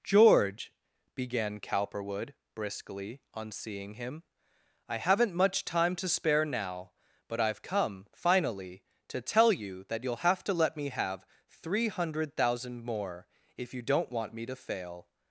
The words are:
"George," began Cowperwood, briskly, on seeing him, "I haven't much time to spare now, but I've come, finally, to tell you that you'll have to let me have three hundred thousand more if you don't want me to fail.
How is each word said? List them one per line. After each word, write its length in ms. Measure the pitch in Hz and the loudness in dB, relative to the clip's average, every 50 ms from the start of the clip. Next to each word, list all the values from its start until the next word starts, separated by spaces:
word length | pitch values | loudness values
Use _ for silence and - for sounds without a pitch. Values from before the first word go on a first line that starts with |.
| - | -2
"George," 680 | - 196 202 226 220 180 127 104 98 98 110 - - _ _ _ _ _ _ _ _ _ | 6 8 10 10 10 10 8 6 2 -2 -8 -14 -14 _ _ _ _ _ _ _ _ _
began 460 | - 127 123 120 113 110 104 104 104 | -6 -6 -2 -2 -2 -2 -2 -4 -6
Cowperwood, 720 | - - - 101 101 - - 104 98 101 98 101 113 143 - _ _ _ _ | -6 -2 0 0 0 -2 -4 -6 -6 -4 -4 -6 -6 -8 -12 _ _ _ _
briskly, 680 | 110 107 101 - - - - 98 98 98 104 127 139 _ _ _ | -6 -6 -6 -6 -8 -12 -10 -8 -8 -8 -8 -10 -12 _ _ _
on 180 | 110 110 110 | -10 -8 -8
seeing 420 | - - - 113 104 98 98 101 104 | -10 -10 -8 -8 -8 -8 -8 -10 -10
him, 300 | 110 120 123 143 160 _ _ _ _ _ _ _ _ _ _ _ _ _ - | -8 -8 -8 -8 -10 _ _ _ _ _ _ _ _ _ _ _ _ _ -8
"I 80 | 117 | -6
haven't 380 | 113 - 170 196 202 233 208 170 | -4 2 2 2 2 2 0 2
much 280 | 175 185 196 185 - - | 2 2 2 2 -2 -6
time 320 | - 170 170 170 175 180 | -2 0 0 0 0 0
to 120 | - - 175 | -2 -2 -2
spare 340 | - - - 160 151 151 156 | -2 0 2 2 2 2 2
now, 500 | 151 135 113 98 92 92 90 92 - _ _ _ _ _ _ _ | 0 -2 -4 -4 -4 -6 -8 -10 -14 _ _ _ _ _ _ _
but 120 | _ 117 113 | _ -2 0
I've 220 | 113 110 107 - | 0 0 0 -4
come, 460 | - - 180 202 165 113 98 95 98 _ | -8 -2 0 0 0 0 -2 -8 -14 _
finally, 720 | _ - - 170 185 190 165 127 104 95 95 92 90 95 _ _ _ _ _ - | _ -2 2 4 4 4 4 0 -4 -4 -8 -10 -12 -14 _ _ _ _ _ -8
to 120 | - 131 | -8 -6
tell 300 | 113 - - 220 233 233 | -6 2 4 6 6 6
you 320 | 190 123 104 98 92 92 98 | 4 2 -2 -6 -6 -8 -6
that 180 | _ 113 113 120 | _ -6 -4 -2
you'll 140 | 127 120 | -4 -4
have 260 | - - 117 117 - - | 0 2 2 2 2 0
to 80 | - 185 | -2 2
let 220 | 165 160 147 - | 2 2 2 2
me 140 | 156 143 139 | -4 -6 -4
have 360 | 120 117 104 95 95 92 - _ _ _ _ | -2 -2 -2 -2 -4 -6 -10 _ _ _ _
three 400 | _ - _ - 160 190 226 233 220 | _ -20 _ -6 -4 -2 0 -2 -2
hundred 460 | - - 175 160 151 156 156 147 _ | -2 -2 -4 -2 -2 -4 -4 -4 _
thousand 480 | - 127 120 123 123 120 123 123 120 117 | 0 0 0 0 -2 -4 -8 -10 -8 -6
more 440 | 120 113 107 101 92 87 87 90 _ _ _ _ _ _ | -4 -4 -2 -4 -4 -6 -10 -14 _ _ _ _ _ _
if 160 | - 123 - - | -10 -10 -8 -8
you 80 | 127 | -8
don't 300 | 120 123 139 160 170 - | -2 0 0 0 0 -2
want 220 | 123 113 110 104 110 | -4 -4 -4 -4 -8
me 120 | 113 117 | -8 -8
to 80 | 120 131 | -8 -8
fail. 520 | - - - 104 95 90 87 87 87 90 _ _ _ _ _ | -10 -6 -6 -6 -6 -6 -8 -10 -12 -16 _ _ _ _ _